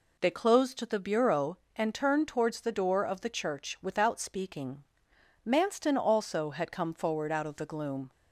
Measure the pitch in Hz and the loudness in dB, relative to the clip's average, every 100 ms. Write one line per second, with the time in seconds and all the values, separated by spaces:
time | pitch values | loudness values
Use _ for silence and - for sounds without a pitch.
0 | _ _ - - 233 240 262 - 233 208 | _ _ -2 2 6 6 6 -4 -4 -4
1 | 196 214 247 151 143 185 _ - 220 - | 0 2 4 4 0 -6 _ -4 -4 0
2 | 277 294 302 247 233 226 226 220 185 190 | 2 2 2 2 0 0 -4 0 2 2
3 | - 190 233 - 170 143 - - 185 208 | 0 -4 -6 -4 -4 -6 -8 -8 -4 2
4 | 220 - - 196 190 151 131 139 - _ | 0 0 -8 -6 -8 -6 -8 -10 -18 _
5 | _ _ _ _ 214 277 392 - 311 277 | _ _ _ _ 0 2 2 0 0 2
6 | - 220 - 170 151 143 170 - 165 165 | 4 2 2 -4 -4 -4 -6 -2 -4 -2
7 | 170 156 151 156 151 147 151 156 147 135 | -2 -2 -2 -2 -4 -8 -8 -6 -4 -6
8 | 135 _ _ | -8 _ _